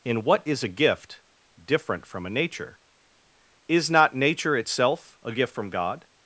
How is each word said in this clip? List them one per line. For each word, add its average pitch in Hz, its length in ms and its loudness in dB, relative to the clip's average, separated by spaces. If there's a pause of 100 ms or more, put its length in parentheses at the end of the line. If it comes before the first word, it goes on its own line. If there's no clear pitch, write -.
"In 113 200 -2
what 165 220 4
is 147 180 -2
a 120 40 -4
gift 101 540 0 (420)
different 101 420 -2
from 90 200 -10
a 92 40 -8
nature? 143 500 -6 (880)
Is 160 220 2
not 156 260 6
nature 143 420 0
itself 127 680 -2
a 120 80 -8
gift 120 220 -2
from 104 160 -6
God?" 92 360 -4 (200)